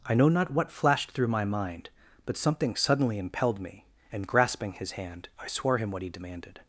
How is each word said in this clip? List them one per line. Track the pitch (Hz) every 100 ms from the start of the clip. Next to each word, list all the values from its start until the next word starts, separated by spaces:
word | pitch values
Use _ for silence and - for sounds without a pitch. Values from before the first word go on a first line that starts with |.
I | -
know | 113 147
not | 170 185
what | 139 -
flashed | - 147 139 -
through | - 120
my | 113
mind, | 101 104 95 85 - _ - -
but | - -
something | 156 151 135
suddenly | 101 - 139 127 104
impelled | 92 - 123 104
me; | 90 95 _ _ _
and | 107
grasping | 95 123 123 - 104
his | 90 95
hand, | - 90 87 - -
I | -
swore | - 135 127
him | 110
what | 95
he | 92
demanded. | 87 90 87 - -